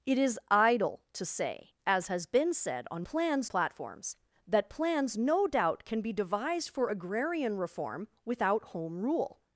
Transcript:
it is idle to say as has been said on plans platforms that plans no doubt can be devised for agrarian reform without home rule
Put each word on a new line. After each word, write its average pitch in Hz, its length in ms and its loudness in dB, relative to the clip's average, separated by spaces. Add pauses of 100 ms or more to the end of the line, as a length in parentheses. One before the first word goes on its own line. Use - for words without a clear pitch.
it 262 120 2
is 254 220 2 (100)
idle 208 520 4 (120)
to 190 120 -6
say - 480 -6 (120)
as 185 220 2
has 175 180 -4
been 320 280 2
said 127 360 -4
on 170 180 -6
plans 294 480 -2
platforms 151 680 -4 (320)
that 202 220 2
plans 294 480 0
no 311 320 2
doubt 196 360 2
can 220 160 -2
be 220 120 -4
devised 208 580 -2
for 254 180 0
agrarian 220 720 -2
reform 170 500 -4 (180)
without 220 400 0
home 165 360 -6
rule 269 400 -2 (160)